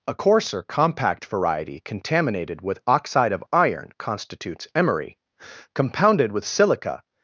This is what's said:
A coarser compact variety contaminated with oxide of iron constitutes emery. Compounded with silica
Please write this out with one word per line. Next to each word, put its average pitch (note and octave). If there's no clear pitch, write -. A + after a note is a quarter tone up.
A A#2
coarser G3
compact C#3+
variety D#2+
contaminated G2+
with F#2+
oxide B2
of F2
iron C#3+
constitutes -
emery. B2+
Compounded C#3
with G2+
silica A#2